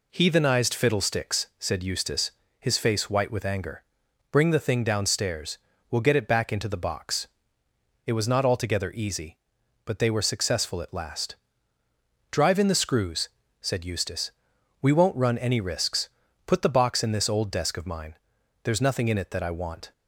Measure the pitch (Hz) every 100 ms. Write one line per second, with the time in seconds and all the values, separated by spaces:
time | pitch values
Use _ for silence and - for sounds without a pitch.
0 | _ - 175 160 147 123 117 - 120 107
1 | - 90 - - - _ - 98 92 90
2 | - 71 - _ _ _ 127 - 117 101
3 | - 101 101 107 98 98 85 69 _ _
4 | _ _ _ 143 165 156 - 123 110 104
5 | 101 - 98 80 76 - _ _ _ 120
6 | 117 143 107 113 113 104 104 95 90 78
7 | - - - _ _ _ _ _ _ _
8 | - 113 110 127 135 123 110 104 92 113
9 | 104 92 78 _ _ _ _ _ - 104
10 | 117 110 - - - 120 - 90 - 92
11 | 78 - - - _ _ _ _ _ _
12 | _ _ _ - 156 190 202 185 - 123
13 | 92 80 - _ _ _ - 95 87 85
14 | - 85 - _ _ _ _ _ 135 147
15 | 185 131 123 120 123 123 92 82 - -
16 | - _ _ _ - 127 - 127 123 -
17 | 117 107 - 107 104 95 85 - 85 80
18 | 78 - _ _ _ _ - 107 135 131
19 | 117 104 90 95 87 85 87 82 - _